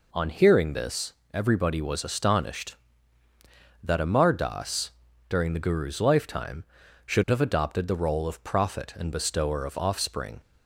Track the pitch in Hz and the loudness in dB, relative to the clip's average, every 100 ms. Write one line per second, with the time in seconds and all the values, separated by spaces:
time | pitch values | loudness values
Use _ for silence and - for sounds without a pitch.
0 | _ 85 80 - 196 151 78 65 58 - | _ -4 -4 6 8 8 4 -4 -6 -6
1 | - _ _ 101 107 107 87 80 73 73 | -8 _ _ -2 2 4 2 0 -2 -4
2 | 73 - 101 104 - - - - _ _ | -4 0 2 2 0 -10 -12 -16 _ _
3 | _ _ _ _ - - - _ 87 82 | _ _ _ _ -20 -20 -20 _ -2 0
4 | 78 117 170 127 64 50 - - - _ | 2 4 4 2 -4 -6 -8 -6 -8 _
5 | _ _ _ 92 82 85 90 82 71 - | _ _ _ 0 0 0 -2 -2 -4 0
6 | 117 151 - - - 78 - _ - - | 2 2 0 -8 -8 -12 -16 _ -20 -20
7 | - - 101 123 135 80 76 - 90 87 | -2 0 2 2 2 2 0 -2 -2 0
8 | 82 78 80 - - 98 98 - - - | 0 0 -2 -6 -2 0 0 -4 -10 -6
9 | 85 78 - 80 76 76 69 - 95 95 | -4 -4 -2 0 0 -2 -4 -2 -2 -2
10 | - - 53 55 _ _ | -4 -4 -8 -12 _ _